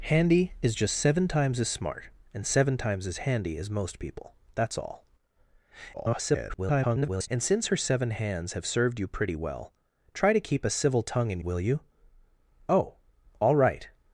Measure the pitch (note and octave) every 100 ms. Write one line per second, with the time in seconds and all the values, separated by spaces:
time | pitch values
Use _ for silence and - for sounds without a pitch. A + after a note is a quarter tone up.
0 | - D#3 E3+ F3 F3+ - B2 A2 G#2 -
1 | D3 D#3 F#3 D#3 C3+ B2 A#2 - D#2+ -
2 | - - - G2 G2 C3+ C#3 B2+ A2 G2
3 | F#2+ E2+ C3+ B2 F2 D#2 G2+ G#2 F#2 -
4 | D2 - - _ _ - A2+ - - -
5 | _ _ _ _ _ _ _ - - -
6 | - A2+ - D3 - - F#2 C#3+ B2+ A#2
7 | C#3 F#2+ - B2+ - G#3 - F#3+ - C3
8 | A#2+ G#2+ A2 F2 E2+ - - A#2+ B2 A#2+
9 | F#2 - G2+ D#2 D#2 B1+ - _ _ _
10 | _ - G3 A3 - C#3+ G#2+ - C#3+ B2+
11 | - B2 A#2 F2+ E2+ F2+ G2 D3 _ _
12 | - - _ _ _ _ - F#3+ - _
13 | _ _ _ _ A2 D3 B2+ D2 - _
14 | _